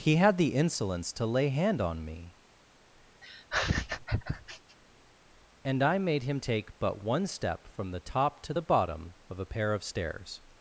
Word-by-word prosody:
He 155 -1 +6
had 195 +3 +7
the 150 -7 +4
insolence 110 - +1
to 115 - -1
lay 130 +5 +3
hand 175 +8 +2
on 80 -2 -2
me: 85 +3 -12 3.3
and 135 0 +2
I 170 +7 +5
made 155 -8 +1
him 140 +1 -1
take 115 -6 -3
but 105 - -2
one 120 - +1
step 175 - -4
from 95 -3 -8
the 90 - -6
top 140 +8 0
to 150 - -5
the 170 +3 0
bottom 85 - +1 0.2
of 95 - -10
a 95 - -5
pair 105 +1 -1
of 105 -4 -2
stairs. - - -6
130 Hz, 160 wpm, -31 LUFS, 95-155 Hz, 3.3 s, had